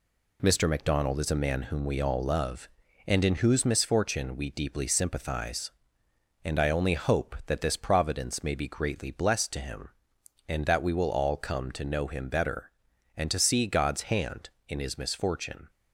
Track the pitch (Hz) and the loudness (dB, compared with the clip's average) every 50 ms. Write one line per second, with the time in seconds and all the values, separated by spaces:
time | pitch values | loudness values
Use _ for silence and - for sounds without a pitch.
0 | _ _ _ _ _ _ _ _ - 98 90 - 92 82 78 73 - - 76 71 | _ _ _ _ _ _ _ _ 4 4 4 6 2 2 2 2 2 2 2 2
1 | 71 67 67 73 73 - 78 73 71 69 65 65 65 - 78 76 71 69 69 67 | 2 0 0 -2 0 0 0 2 2 0 0 -2 -2 -4 -2 -2 -2 0 0 0
2 | 69 67 64 64 64 69 78 82 67 62 62 - - - - _ _ _ _ _ | 0 0 0 0 0 0 0 0 0 -2 -6 -10 -14 -20 -20 _ _ _ _ _
3 | - - 101 95 90 95 90 87 - 117 127 131 - 127 113 - - - 117 110 | -2 2 2 4 4 4 4 4 4 4 4 4 4 2 2 2 2 4 2 2
4 | 101 - - 76 67 64 65 67 71 69 - - 73 67 - 73 69 64 - - | 2 2 -2 -4 -4 -4 -4 -4 -6 -6 -4 -4 -4 -4 -2 -4 -2 0 0 0
5 | 92 87 - 67 - - 67 60 57 58 - - - - _ _ _ _ _ _ | 0 0 -2 -4 -6 -4 -4 -4 -4 -6 -8 -8 -10 -10 _ _ _ _ _ _
6 | _ _ _ _ _ _ _ _ _ 82 78 76 73 73 78 85 90 95 85 - | _ _ _ _ _ _ _ _ _ -2 2 2 4 4 4 4 4 2 2 2
7 | - - - 76 - - - - - - 76 - - 78 - - - - 98 90 | 2 2 2 2 2 -4 -12 -14 -4 -4 -2 0 0 -2 -2 -2 0 2 4 4
8 | 82 76 73 71 64 62 - - - 76 71 67 73 67 - - 76 73 69 - | 4 2 -2 -4 -6 -6 -6 -4 -2 -4 -2 -2 -4 -8 -4 -4 -2 -2 -2 -4
9 | - 65 67 - 87 101 113 - - - - - 67 65 - - - - _ _ | -10 -12 -6 0 2 2 2 2 -2 -4 -6 -8 -8 -8 -10 -10 -12 -18 _ _
10 | _ _ _ _ _ - _ _ _ - 80 78 73 87 85 80 76 90 85 87 | _ _ _ _ _ -20 _ _ _ -4 -2 0 2 2 2 2 2 0 2 2
11 | 90 76 - 65 69 71 73 - - - 76 65 65 65 - - 71 71 73 73 | 0 2 2 0 0 0 0 -2 -4 -4 -4 -4 -4 -6 -6 -6 -4 -2 -2 -2
12 | 73 67 78 67 65 65 64 80 85 73 - - - - _ _ _ _ _ _ | -2 -4 -4 -6 -6 -2 -2 0 0 -2 -4 -6 -12 -16 _ _ _ _ _ _
13 | _ _ _ - 80 80 - 92 - - 123 123 120 98 - 85 71 73 71 - | _ _ _ -4 -4 -2 0 2 2 2 4 2 2 2 2 2 2 2 0 -2
14 | - - 113 104 78 58 - - - - _ _ _ - 78 71 69 65 - - | -2 0 0 0 0 -2 -6 -12 -14 -18 _ _ _ -8 -6 -4 -4 -4 -6 -6
15 | - - - - - 95 82 - - - - - 80 - _ _ _ _ | -6 -6 -4 -2 -2 -2 -2 -2 -6 -10 -10 -12 -16 -20 _ _ _ _